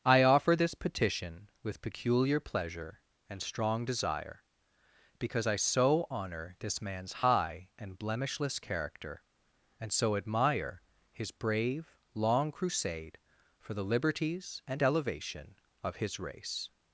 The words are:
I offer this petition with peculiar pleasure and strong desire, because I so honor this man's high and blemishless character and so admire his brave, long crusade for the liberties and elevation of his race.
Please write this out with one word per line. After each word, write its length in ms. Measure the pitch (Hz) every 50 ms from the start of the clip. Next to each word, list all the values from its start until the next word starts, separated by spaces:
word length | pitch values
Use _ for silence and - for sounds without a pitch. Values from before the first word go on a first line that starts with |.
| _
I 200 | 131 131 131 131
offer 320 | 131 135 147 - - 170
this 180 | 160 170 170 -
petition 760 | _ - 175 - - 123 98 - - 90 85 82 87 104 - _ _
with 220 | - 113 101 - -
peculiar 560 | 110 - - - 120 120 123 131 135 143 151
pleasure 600 | - - - 98 87 85 87 85 78 80 - _ _ _ _ _ _ _
and 100 | 101 98
strong 460 | - - - - 110 110 110 117 120
desire, 560 | 120 127 113 - 87 76 73 76 78 80 - _ _ _ _ _ _ _ _ _ _ _ _ _ _ _ _
because 260 | - 117 - 120 107
I 120 | 113 104
so 500 | 101 - - - 127 123 135 151 165 170 -
honor 460 | 131 110 95 92 85 80 80 87 90 _
this 200 | - 104 - -
man's 460 | 107 98 95 92 92 92 - - -
high 460 | 127 123 101 85 80 82 82 92 _ _ -
and 180 | - 95 92
blemishless 640 | - 104 107 110 120 135 139 - - 147 135 - -
character 640 | - - 98 85 78 73 _ - - 78 - - _ _ _ _ _ _ _ _ _ _ _ _
and 140 | 117 110 -
so 240 | - 120 110 104
admire 640 | 101 95 107 107 113 123 147 143 101 73 67 - - _ _ _ _ _ _ _
his 180 | - 113 -
brave, 680 | - _ - 110 107 110 113 123 131 156 160 _ _ _ _ _ _
long 380 | 104 107 113 117 131 147 156
crusade 680 | - - 185 180 - - - 98 82 80 80 78 - _ _ _ _ _ _ _ _ _
for 120 | _ - 107
the 120 | 101 98
liberties 760 | 95 117 123 143 156 151 - 160 156 170 131 - - - - _
and 160 | - 131 156 139
elevation 720 | 131 147 165 143 120 82 76 - - - 76 - - - _ _ _ _ _
of 140 | - 98 -
his 240 | - 110 101 - -
race. 520 | 92 - - - - - - - - - _ _ _ _